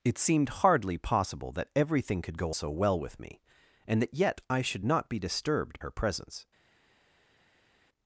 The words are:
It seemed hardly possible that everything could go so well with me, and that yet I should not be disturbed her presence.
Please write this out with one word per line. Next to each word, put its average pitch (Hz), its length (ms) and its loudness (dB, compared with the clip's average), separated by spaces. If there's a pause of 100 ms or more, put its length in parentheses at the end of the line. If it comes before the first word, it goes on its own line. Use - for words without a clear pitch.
It 120 140 0
seemed 151 320 4
hardly 107 480 4
possible 78 540 -2
that 76 240 -6
everything 143 460 2
could 82 160 -8
go 82 160 -2
so 78 180 -4
well 90 300 2
with 65 200 -8
me, - 220 -16 (440)
and 110 160 2
that - 120 -2
yet 170 340 0
I 131 140 0
should 101 240 -4
not 143 240 0
be 117 100 -4
disturbed 92 640 -2
her 71 120 -8
presence. - 560 -4 (1600)